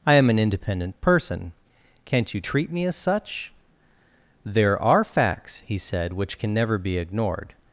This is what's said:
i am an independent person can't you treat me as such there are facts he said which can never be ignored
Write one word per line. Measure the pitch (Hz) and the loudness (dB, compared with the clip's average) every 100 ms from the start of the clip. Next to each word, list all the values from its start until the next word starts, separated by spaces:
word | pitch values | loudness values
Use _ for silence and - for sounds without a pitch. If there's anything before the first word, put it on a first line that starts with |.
i | - | 6
am | 147 127 | 6 6
an | 110 | 4
independent | 110 98 - 92 90 - | 2 0 -2 -4 -4 -2
person | - 180 - 90 87 - _ _ _ _ | 2 2 0 -8 -8 -14 _ _ _ _
can't | - 127 110 | -2 -2 -2
you | 104 | -6
treat | - 139 156 | -2 -2 -2
me | 170 | -4
as | 180 175 | -4 -2
such | - 208 - - - - _ _ _ _ _ _ _ _ | -2 -2 -6 -14 -14 -20 _ _ _ _ _ _ _ _
there | 107 104 104 101 | -2 2 4 4
are | 110 175 | 4 2
facts | 214 - 110 - - - | 2 0 0 -2 -10 -14
he | - 101 | -6 -6
said | - 92 85 | -4 -4 -2
which | 90 98 - | -4 -6 -4
can | 107 | -2
never | 107 113 107 | 0 0 0
be | 95 90 | -2 -4
ignored | 85 104 107 - - _ _ | -2 -4 -2 -4 -10 _ _